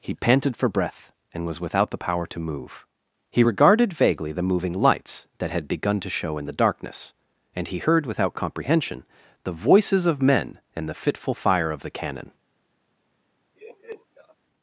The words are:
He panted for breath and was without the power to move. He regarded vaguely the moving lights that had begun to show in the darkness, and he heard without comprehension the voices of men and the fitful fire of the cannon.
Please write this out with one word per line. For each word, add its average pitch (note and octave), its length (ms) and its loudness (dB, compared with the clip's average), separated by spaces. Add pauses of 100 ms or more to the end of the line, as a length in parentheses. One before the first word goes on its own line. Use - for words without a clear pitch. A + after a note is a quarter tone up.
He F2+ 120 -6
panted C3 420 2
for B2+ 100 0
breath F#2+ 440 -4 (200)
and E2+ 140 -6
was E2 160 -6
without G2 300 0
the F#2+ 60 -8
power F2 300 -4
to - 120 -10
move. D2+ 460 -8 (440)
He B2 140 2
regarded E3+ 520 6
vaguely D#2+ 380 2
the F2 180 0
moving F2+ 240 0
lights G2+ 540 -2 (120)
that E2+ 120 -4
had D#2+ 160 -4
begun G2+ 320 0
to F#2+ 100 -6
show D#2 300 -4
in D2 60 -6
the C#2+ 80 -8
darkness, - 600 -2 (400)
and F2 140 -4
he F2+ 120 -6
heard D#3+ 280 2
without G2+ 260 0
comprehension F#2 720 -2 (380)
the F#2 80 -6
voices F3 560 2
of C#3+ 160 0
men A2 380 2 (160)
and D#2+ 100 -4
the D#2 80 -6
fitful - 400 -4
fire F2+ 360 2
of D2+ 100 -6
the D#2 100 -10
cannon. C#2 420 -10 (2250)